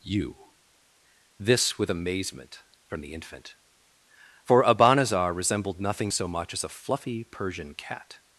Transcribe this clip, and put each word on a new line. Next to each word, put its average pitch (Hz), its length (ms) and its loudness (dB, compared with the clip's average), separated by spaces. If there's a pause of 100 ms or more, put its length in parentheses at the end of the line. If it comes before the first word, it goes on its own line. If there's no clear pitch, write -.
"You!" 85 520 -4 (840)
This 117 380 2
with 101 120 -2
amazement 90 720 -6 (240)
from 80 140 -10
the 73 120 -14
Infant, - 420 -16 (880)
for 127 200 6
Abanazar 113 720 6
resembled 95 440 -2
nothing 101 320 -2
so 98 180 -4
much 85 260 -6
as - 100 -6
a 80 60 -8
fluffy 120 540 -6
Persian 87 500 -8
cat. - 460 -14 (180)